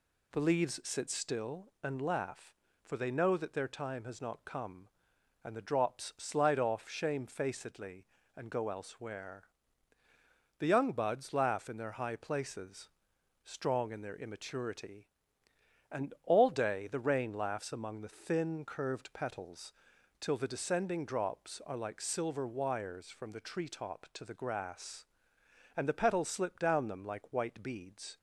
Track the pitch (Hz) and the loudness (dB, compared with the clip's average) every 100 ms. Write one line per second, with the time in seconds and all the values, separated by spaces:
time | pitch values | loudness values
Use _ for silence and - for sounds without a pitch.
0 | _ _ _ 147 151 170 165 - - - | _ _ _ 2 6 6 4 0 -4 -4
1 | - - - 120 110 160 208 _ 143 135 | -2 -4 -2 -2 -2 -6 -12 _ -4 0
2 | 147 165 92 - - _ _ _ - 127 | 0 0 0 -8 -18 _ _ _ -8 -2
3 | 123 131 185 185 156 151 135 - 135 131 | 0 4 4 4 0 -2 -2 -4 -4 -4
4 | 117 123 123 - - 139 107 90 98 _ | -6 -6 -6 -6 -6 -6 -6 -8 -18 _
5 | _ _ _ _ 117 113 98 143 127 - | _ _ _ _ -8 -8 2 4 4 2
6 | - - - 151 151 139 117 113 - - | -12 -10 -2 4 6 6 4 2 -4 -2
7 | 160 143 123 - 135 120 117 - 98 92 | 0 0 -4 -2 -2 -2 -10 -10 -10 -12
8 | _ _ _ - 117 120 110 95 - - | _ _ _ -14 -4 -2 0 -2 -6 -10
9 | 117 101 95 98 _ _ _ _ _ _ | -8 -6 -8 -12 _ _ _ _ _ _
10 | _ _ _ _ _ _ 151 214 262 120 | _ _ _ _ _ _ 6 6 6 2
11 | 107 131 - 139 131 104 - 110 110 104 | 0 0 -2 2 4 2 -2 -8 -8 -4
12 | 120 117 - 147 135 - 95 98 - _ | -4 -6 -2 -2 -2 -8 -10 -14 -20 _
13 | _ _ _ _ - - 147 127 117 107 | _ _ _ _ -16 -2 2 2 0 -4
14 | 104 - 117 104 - 135 120 101 104 101 | -8 -8 -8 -8 -6 -4 -4 -6 -10 -14
15 | _ _ _ _ _ _ _ _ _ 139 | _ _ _ _ _ _ _ _ _ -6
16 | 135 - - 180 254 135 110 98 101 139 | -6 -8 6 8 8 6 2 2 -2 0
17 | 123 135 120 104 101 104 - 127 110 107 | 4 4 2 0 0 -2 -4 -6 -6 -6
18 | 107 - - 165 165 160 147 - 135 131 | -10 -12 0 2 2 -2 -6 -4 -2 -2
19 | - - 131 - 90 85 - _ - _ | -8 -4 -4 -4 -10 -12 -14 _ -20 _
20 | _ _ - 131 127 123 - 180 190 175 | _ _ 0 0 0 -4 0 0 2 -2
21 | 139 127 101 - - - - 127 110 - | 0 0 0 -2 -12 -14 -6 -4 -4 -4
22 | - - 165 143 127 120 135 120 98 90 | -4 0 0 0 -2 0 2 2 -2 -6
23 | - - 113 110 - - 160 - 104 - | -12 -10 -10 -8 -6 -4 -4 -4 -6 -6
24 | - - 113 104 127 107 92 90 - - | -10 -14 -12 -6 0 0 -2 -8 -12 -12
25 | - _ _ _ _ - - - 139 151 | -16 _ _ _ _ -20 -8 0 0 4
26 | 226 190 156 - 180 - 165 156 117 95 | 6 6 0 0 0 2 4 4 2 -4
27 | 101 104 - 127 117 117 120 113 90 104 | -4 -6 -2 0 0 -4 -6 -6 -10 -14
28 | - - | -14 -14